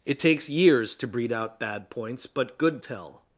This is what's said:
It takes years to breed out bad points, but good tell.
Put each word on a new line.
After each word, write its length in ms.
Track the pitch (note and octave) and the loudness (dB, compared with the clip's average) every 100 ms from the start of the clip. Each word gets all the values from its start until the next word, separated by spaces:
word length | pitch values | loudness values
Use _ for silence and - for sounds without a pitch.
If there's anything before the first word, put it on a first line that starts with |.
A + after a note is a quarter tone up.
It 140 | - C#3 | -4 2
takes 320 | E3 D#3 - | 2 2 0
years 460 | D3 F3+ C3 A2 - | 4 6 6 2 -4
to 100 | B2 | -4
breed 260 | A#2+ A#2 | -4 -2
out 260 | A2+ A2+ - | -2 -6 -6
bad 300 | A2+ G#2 G2 | -8 -8 -10
points, 360 | A#2+ A2 B2+ - | -10 -8 -8 -6
but 300 | C#3+ B2+ - | -4 -4 0
good 220 | D#3+ C#3+ | 0 0
tell. 460 | - A2 D#2+ - _ | -10 -10 -14 -20 _